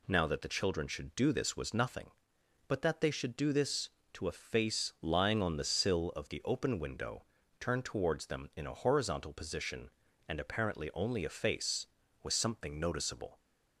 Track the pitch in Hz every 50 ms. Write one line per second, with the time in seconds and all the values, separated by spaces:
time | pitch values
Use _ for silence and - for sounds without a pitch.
0 | _ - 95 87 80 76 76 73 - 78 - - - 98 87 80 73 69 - -
1 | 71 69 _ - 123 156 127 - - - - - 64 - - 107 123 127 - -
2 | - - _ _ _ _ _ _ _ _ _ _ _ _ 139 131 - 160 156 -
3 | - 156 143 - - 131 117 - 143 151 139 143 143 - - - - - _ _
4 | _ _ - - 101 85 - - - - - 113 110 110 - - - - - _
5 | - 80 80 87 95 104 110 110 95 87 80 71 69 - - - - 101 90 85
6 | 82 87 - - 73 - - 73 - - 123 - - 135 120 85 73 67 65 -
7 | 64 57 57 - - _ _ _ _ _ _ _ - 123 123 127 127 - - 110
8 | 90 82 76 71 - - 71 67 67 - _ - 73 67 62 - - 123 139 151
9 | 120 95 80 73 - 78 71 - 80 76 82 80 - - - 64 62 - _ _
10 | _ _ _ _ _ - 82 73 - - - - 110 107 - - 76 - - 82
11 | 95 120 127 107 76 67 - - - 110 78 - - - - - - _ _ _
12 | _ _ _ _ - 78 - - - 117 113 _ - 76 73 76 82 85 82 73
13 | - - - - - - - _ _ _ _ _ _ _ _ _